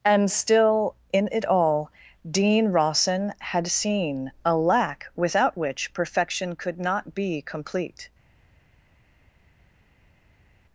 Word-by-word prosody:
And 205 -1 +4
still, 220 0 +3 0.2
in 195 +1 +2
it 225 -2 -2
all, 155 -4 +2 0.4
Dean 210 +5 +3
Rawson 185 +4 +2
had 175 -1 -3
seen 170 -9 -1
a 170 -1 +2
lack 170 - +1
without 175 +3 +1
which 145 -6 -4
perfection 175 +1 -2
could 175 +1 -7
not 185 +3 -3
be 185 -7 -4
complete. 180 - -8
180 Hz, 100 wpm, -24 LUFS, 160-205 Hz, 0.4 s, And